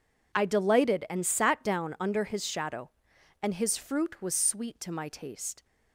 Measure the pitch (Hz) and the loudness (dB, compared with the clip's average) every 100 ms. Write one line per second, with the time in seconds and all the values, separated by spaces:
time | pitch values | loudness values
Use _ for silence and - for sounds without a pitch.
0 | _ _ _ 196 208 208 190 226 262 190 | _ _ _ -2 2 2 6 6 6 2
1 | - 180 175 - 226 302 214 180 165 156 | 0 -2 0 4 4 2 0 -2 -2 -2
2 | 190 208 202 208 - 175 156 120 123 _ | -2 0 -2 -4 -4 -4 -4 -6 -12 _
3 | _ _ _ _ 208 180 220 - - 277 | _ _ _ _ -4 0 0 -2 -2 -2
4 | 339 - 185 - - 208 233 - 170 165 | -2 -4 -4 0 0 0 -8 -8 -6 -6
5 | 151 - 143 107 - - _ _ _ | -6 -8 -12 -8 -10 -10 _ _ _